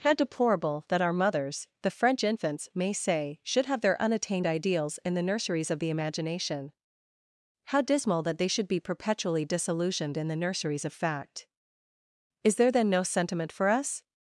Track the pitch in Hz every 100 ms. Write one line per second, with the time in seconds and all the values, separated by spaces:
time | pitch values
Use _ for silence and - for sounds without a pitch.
0 | 285 302 277 - 240 190 160 147 - 180
1 | 175 175 190 156 139 - - _ 190 -
2 | 240 262 208 220 160 147 - 185 190 202
3 | - 160 147 147 - 247 262 262 202 -
4 | 220 220 - 190 170 160 190 175 151 -
5 | 180 175 180 214 - 165 160 156 165 160
6 | 156 156 160 175 - 147 135 _ _ _
7 | _ _ _ _ _ _ - 277 269 285
8 | 226 170 156 160 185 - 196 180 - 175
9 | 214 214 190 165 156 175 - 165 175 185
10 | 151 151 160 160 175 190 156 147 151 -
11 | 165 147 - - - _ _ _ _ _
12 | _ _ _ _ 214 208 240 240 220 185
13 | 185 190 175 170 160 - 196 233 285 -
14 | _ _